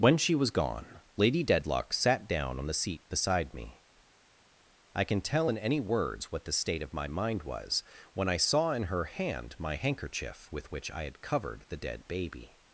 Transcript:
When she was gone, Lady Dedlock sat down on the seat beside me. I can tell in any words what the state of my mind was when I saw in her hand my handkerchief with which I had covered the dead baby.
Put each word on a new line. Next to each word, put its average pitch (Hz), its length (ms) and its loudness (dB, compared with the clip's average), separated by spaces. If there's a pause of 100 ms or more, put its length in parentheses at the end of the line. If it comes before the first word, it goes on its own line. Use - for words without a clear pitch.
When 131 160 10
she 165 160 4
was 139 160 4
gone, 64 520 -2 (140)
Lady 123 280 6
Dedlock 76 500 2
sat 123 340 2
down 69 300 0
on 67 80 -4
the 76 80 0
seat - 340 -4
beside 85 460 0
me. 55 300 -12 (1120)
I 95 120 0
can 98 160 0
tell 156 280 0
in 113 120 0
any 117 200 0
words 92 520 -2
what 80 140 -6
the - 80 -4
state 82 280 -2
of 76 100 -8
my 73 160 -4
mind 92 360 -2
was 55 400 -6 (320)
when 98 140 0
I 90 80 2
saw 156 340 2
in 117 140 0
her 87 200 0
hand 80 540 -6
my 78 160 -2
handkerchief - 800 -4
with 76 200 -8
which 73 200 -6
I 80 140 -6
had 69 180 -10
covered 67 460 -4
the 80 80 -6
dead 62 300 -8
baby. 85 520 -6 (140)